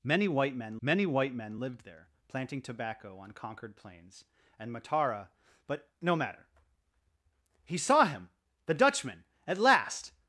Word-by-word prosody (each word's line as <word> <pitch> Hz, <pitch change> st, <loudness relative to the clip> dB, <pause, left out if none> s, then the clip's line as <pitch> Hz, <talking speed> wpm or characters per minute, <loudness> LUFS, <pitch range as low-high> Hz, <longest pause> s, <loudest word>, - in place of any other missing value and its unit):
Many 165 Hz, +10 st, +3 dB
white 140 Hz, -5 st, 0 dB
men 110 Hz, -2 st, -10 dB
many 165 Hz, +10 st, +2 dB
white 135 Hz, -4 st, 0 dB
men 110 Hz, -1 st, -10 dB
lived 125 Hz, -3 st, -9 dB
there, 80 Hz, -2 st, -22 dB, 0.2 s
planting 130 Hz, 0 st, -7 dB
tobacco 110 Hz, -5 st, -10 dB
on 95 Hz, +2 st, -18 dB
conquered 110 Hz, 0 st, -14 dB
plains, 90 Hz, -3 st, -22 dB, 0.3 s
and 110 Hz, +2 st, -11 dB
Matara... 115 Hz, -, -2 dB, 0.4 s
But 145 Hz, 0 st, -7 dB
no 175 Hz, 0 st, +2 dB
matter. 155 Hz, -, -5 dB, 1.2 s
He 175 Hz, +2 st, -6 dB
saw 280 Hz, -, +6 dB
him!... 90 Hz, -1 st, -8 dB, 0.4 s
The 165 Hz, -, +1 dB
Dutchman!... 280 Hz, +5 st, +2 dB, 0.2 s
At 180 Hz, -, -3 dB
last! 260 Hz, +5 st, +4 dB
130 Hz, 145 wpm, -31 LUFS, 110-160 Hz, 1.2 s, saw